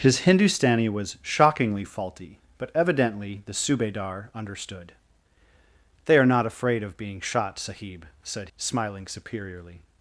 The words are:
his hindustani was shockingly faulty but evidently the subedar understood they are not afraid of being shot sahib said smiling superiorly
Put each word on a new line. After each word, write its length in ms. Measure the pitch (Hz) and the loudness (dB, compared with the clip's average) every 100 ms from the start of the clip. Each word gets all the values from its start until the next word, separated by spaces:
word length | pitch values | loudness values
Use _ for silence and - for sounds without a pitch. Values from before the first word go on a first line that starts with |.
his 200 | 135 127 | 6 6
hindustani 680 | - 185 202 - 131 117 113 | 4 6 4 4 2 4 0
was 280 | 104 98 - | -2 -6 -10
shockingly 640 | - - 151 120 117 101 | -8 4 4 4 -2 -2
faulty 560 | 98 - 92 - 90 - _ _ | -6 -8 -8 -10 -18 -18 _ _
but 140 | 127 | -4
evidently 720 | 156 175 139 120 101 101 101 | 0 2 2 2 0 -10 -10
the 80 | 107 | -8
subedar 760 | 98 - 135 110 101 98 95 110 | -6 -2 0 -2 -4 -8 -10 -12
understood 600 | 113 104 98 - 95 87 _ _ _ _ _ _ _ _ _ _ _ - | -12 -12 -12 -14 -14 -18 _ _ _ _ _ _ _ _ _ _ _ 4
they 100 | 151 | 6
are 80 | |
not 220 | 127 123 113 | 8 4 0
afraid 340 | - 123 117 | -2 -2 -2
of 160 | 104 - | -4 -10
being 240 | 104 95 | -12 -10
shot 380 | - 123 101 - | -2 -2 -2 -8
sahib 480 | - 101 101 90 80 _ | -12 -12 -14 -14 -20 _
said 260 | - 110 98 _ | -12 -12 -12 _
smiling 520 | - 123 107 98 95 | -6 -4 -4 -8 -14
superiorly 720 | 107 - 113 98 90 87 85 _ _ | -14 -10 -10 -10 -12 -16 -20 _ _